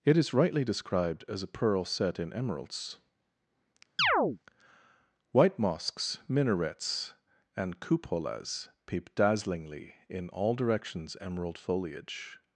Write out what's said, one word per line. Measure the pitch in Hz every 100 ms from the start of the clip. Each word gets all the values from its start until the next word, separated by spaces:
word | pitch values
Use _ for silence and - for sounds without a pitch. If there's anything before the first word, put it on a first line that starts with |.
It | - 160
is | 143
rightly | 123 175 151
described | 117 98 - 95 85 80 -
as | 98
a | 95
pearl | - 113 95
set | 87 - 95 85
in | 82
emeralds. | 113 127 73 64 - - - _ _ _ _ _ _ _ _ - - - 453 220 104 - _ - - _ _ _ _ _
White | 120 185 -
mosques, | 101 78 - - - - -
minarets, | 135 131 92 78 - - - - - _ _ _
and | - 92 87
cupolas | - 165 - 85 69 55 - - - _ -
peep | 92 -
dazzlingly | - 101 107 101 85 78 73 - - _
in | 92 90
all | 92 104
directions | 120 120 110 - 90 80 -
emerald | 95 90 87 85
foliage. | - 92 87 69 - - - - _